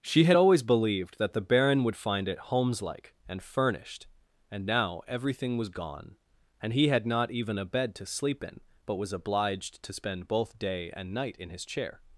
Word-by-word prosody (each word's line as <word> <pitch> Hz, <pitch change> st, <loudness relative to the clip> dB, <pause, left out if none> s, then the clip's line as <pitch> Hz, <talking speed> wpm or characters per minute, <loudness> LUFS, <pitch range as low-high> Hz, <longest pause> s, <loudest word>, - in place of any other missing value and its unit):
She 160 Hz, -, +6 dB
had 175 Hz, +1 st, +8 dB
always 180 Hz, -4 st, +8 dB
believed 110 Hz, -6 st, +1 dB
that 105 Hz, -2 st, 0 dB
the 110 Hz, -, -1 dB
Baron 130 Hz, +7 st, +5 dB
would 115 Hz, -3 st, 0 dB
find 100 Hz, -3 st, -2 dB
it -, -, -4 dB
homes 125 Hz, -3 st, 0 dB
like -, -, -10 dB
and 95 Hz, 0 st, -9 dB
furnished, 130 Hz, -4 st, -2 dB, 0.4 s
and 100 Hz, -1 st, -8 dB
now 105 Hz, -6 st, +1 dB
everything 125 Hz, -1 st, -3 dB
was 115 Hz, -3 st, -3 dB
gone, 85 Hz, -5 st, -11 dB, 0.5 s
and 110 Hz, +2 st, -3 dB
he 145 Hz, +3 st, +5 dB
had 120 Hz, -5 st, +3 dB
not 115 Hz, 0 st, +1 dB
even 115 Hz, -4 st, -3 dB
a 95 Hz, -, -4 dB
bed 125 Hz, +3 st, -2 dB
to 100 Hz, -, -12 dB
sleep 140 Hz, +4 st, -2 dB
in, -, -, -11 dB, 0.3 s
but 105 Hz, -, -2 dB
was 100 Hz, +1 st, -5 dB
obliged 100 Hz, +1 st, -2 dB
to -, -, -10 dB
spend 95 Hz, -3 st, -7 dB
both 115 Hz, +1 st, -1 dB
day 90 Hz, -5 st, -4 dB
and 95 Hz, -1 st, -10 dB
night 130 Hz, 0 st, -4 dB
in -, -, -11 dB
his -, -, -9 dB
chair. -, -, -6 dB
110 Hz, 200 wpm, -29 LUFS, 95-125 Hz, 0.5 s, had